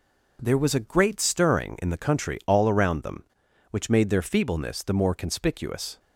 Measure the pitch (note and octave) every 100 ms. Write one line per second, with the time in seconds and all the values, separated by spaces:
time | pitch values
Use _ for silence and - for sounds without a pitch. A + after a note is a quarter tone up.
0 | _ _ _ - A#2 C3+ C#3+ C3 G#2+ E3+
1 | G3+ G#3+ - - E3+ G2 G#1 - F2+ E2+
2 | - D3 - C#2 - G2+ A2 G#2 F#2+ D#2+
3 | - - _ _ _ _ _ G#2+ - A2+
4 | G#2 G2 - G#3 D3+ E2 B1 - - G2
5 | F#2+ F2 F2 - E3 - D2 G1+ - -
6 | _